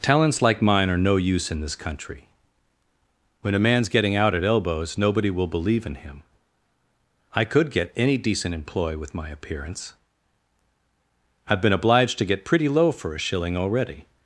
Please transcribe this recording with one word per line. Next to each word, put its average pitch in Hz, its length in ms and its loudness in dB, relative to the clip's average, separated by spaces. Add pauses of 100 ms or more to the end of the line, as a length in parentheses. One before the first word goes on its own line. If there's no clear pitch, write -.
Talents 151 400 2
like 113 220 4
mine 98 260 4
are 90 80 0
no 95 180 4
use 92 360 0
in 78 100 -4
this 80 140 -8
country. - 520 -12 (1120)
When 101 120 -2
a 98 60 2
man's 117 280 4
getting 104 280 2
out 104 180 4
at 87 100 0
elbows 90 540 0
nobody 104 320 2
will 92 160 -2
believe 87 400 -2
in 76 80 -8
him. 71 300 -16 (1080)
I 110 120 0
could 147 240 2
get 87 260 -2
any 131 220 2
decent 98 380 -2
employ 80 420 -4
with 76 160 -10
my 78 160 -10
appearance. 76 640 -12 (1500)
I've 101 140 2
been 107 100 4
obliged 117 460 2
to 107 80 -2
get 98 200 -4
pretty 160 220 0
low 156 240 2
for 82 220 -10
a 78 60 -8
shilling 87 360 -4
already." 95 520 -4 (180)